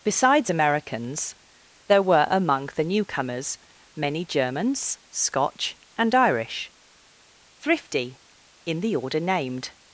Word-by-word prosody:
Besides 255 +4 +5
Americans, 150 -5 0 0.5
there 200 -1 +7
were 175 -6 +5
among 140 -8 +1
the 155 - 0
newcomers 140 -10 -2 0.4
many 150 +3 -2
Germans, 155 - -1
Scotch, - - -1 0.2
and 230 +2 +3
Irish, 190 - +2 0.9
thrifty 135 - -1 0.5
in 165 -1 -3
the 220 +1 -1
order 130 +5 -2
named. 140 -8 -2
160 Hz, 105 wpm, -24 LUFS, 135-205 Hz, 0.9 s, there